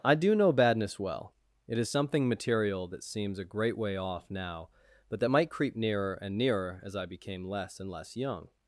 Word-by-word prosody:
I 140 +2 +8
do 190 +7 +5
know 205 -4 +7
Badness 115 -7 +4
well. - - -6 0.3
It 115 - -3
is 115 -1 0
something 145 -1 +2
material 105 -6 +1
that 95 - -11
seems 100 -3 -5
a 100 - -5
great 110 +6 -1
way 105 -4 -2
off 95 -2 -6
now, 90 -4 -7 0.4
but - - -6
that 120 - +4
might 150 +6 +5
creep 145 -5 -1
nearer 105 -4 0
and 100 +2 -6
nearer 95 -8 +1
as 100 0 -11
I 100 - -3
became 90 +1 -10
less 95 0 -6
and 95 0 -8
less 90 - -11
young. 125 - -5
105 Hz, 210 wpm, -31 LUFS, 95-125 Hz, 0.4 s, I